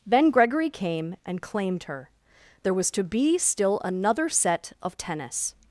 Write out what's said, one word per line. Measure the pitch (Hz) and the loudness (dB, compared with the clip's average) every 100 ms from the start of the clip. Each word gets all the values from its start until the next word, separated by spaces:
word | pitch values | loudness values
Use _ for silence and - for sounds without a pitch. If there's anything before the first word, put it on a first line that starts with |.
Then | - 254 311 | 4 6 6
Gregory | 247 233 294 320 | 6 4 2 -2
came | - 180 165 160 185 | -4 -4 -4 -6 -10
and | - 180 | -10 -10
claimed | - 214 190 180 | -6 -4 -2 -4
her. | - 139 131 _ _ _ - _ | -6 -12 -12 _ _ _ -20 _
There | 196 | -2
was | 185 180 | 0 0
to | - | -2
be | 185 220 294 349 | -2 0 2 2
still | - - 196 208 | 0 0 0 0
another | - 185 202 233 320 | -2 0 0 0 0
set | - 180 170 - - | 0 2 0 -4 -10
of | 185 - | -10 -10
tennis. | - 156 131 - - - _ | -8 -8 -6 -6 -8 -10 _